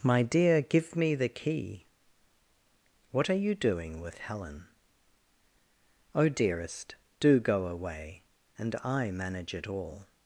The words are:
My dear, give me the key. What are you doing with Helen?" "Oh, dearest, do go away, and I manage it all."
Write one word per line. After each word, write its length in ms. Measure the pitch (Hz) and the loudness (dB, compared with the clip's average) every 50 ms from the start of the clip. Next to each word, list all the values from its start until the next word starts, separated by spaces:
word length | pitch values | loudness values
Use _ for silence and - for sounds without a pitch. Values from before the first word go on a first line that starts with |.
| - | 4
My 200 | 131 123 123 120 | 4 4 4 2
dear, 380 | 120 - 165 175 170 165 156 | 2 2 4 6 6 6 4
give 340 | 135 - - 165 160 - - | 4 4 2 2 2 2 -2
me 180 | 165 165 160 151 | -2 0 0 0
the 160 | 131 127 120 | 0 -2 -4
key. 560 | - - - - 160 147 104 95 101 92 _ _ _ _ _ _ _ _ _ _ _ _ _ _ _ _ _ _ _ _ _ _ _ _ _ _ | -4 -4 -4 -4 -4 -4 -6 -8 -12 -14 _ _ _ _ _ _ _ _ _ _ _ _ _ _ _ _ _ _ _ _ _ _ _ _ _ _
What 180 | - 127 151 - | -2 0 2 2
are 60 | 190 | 0
you 180 | 196 202 208 208 | 0 0 -2 -2
doing 480 | 202 - 117 92 85 82 80 80 80 | 2 0 0 0 0 -4 -8 -10 -10
with 160 | 85 85 - | -10 -10 -12
Helen?" 480 | - - - 107 104 92 76 73 78 87 _ _ _ _ _ _ _ _ _ _ _ _ _ _ _ _ _ _ _ _ _ _ _ _ _ _ _ _ _ - | -12 -10 -10 -8 -8 -8 -10 -12 -16 -18 _ _ _ _ _ _ _ _ _ _ _ _ _ _ _ _ _ _ _ _ _ _ _ _ _ _ _ _ _ 0
"Oh, 120 | 151 151 | 2 2
dearest, 680 | 160 139 - 117 98 85 85 85 - - - - - - _ _ _ _ _ | 2 4 2 2 2 2 -2 -6 -8 -10 -14 -14 -16 -20 _ _ _ _ _
do 200 | - 147 143 123 | 6 6 8 8
go 280 | 110 - 104 98 92 | 6 2 2 2 0
away, 560 | 87 87 87 92 87 80 76 78 78 80 - _ _ _ _ _ _ _ | -4 -6 -6 -6 -8 -8 -10 -12 -14 -16 -20 _ _ _ _ _ _ _
and 180 | - 110 113 113 - - | -6 -6 -4 -4 -4 -4
I 280 | 127 131 139 123 104 | -4 -2 -2 -2 -4
manage 420 | 92 92 92 92 92 90 85 - - | -4 -4 -6 -6 -6 -8 -8 -8 -10
it 140 | 87 - | -10 -8
all." 400 | 104 98 98 87 80 71 69 - _ _ _ _ | -6 -8 -6 -8 -8 -12 -16 -18 _ _ _ _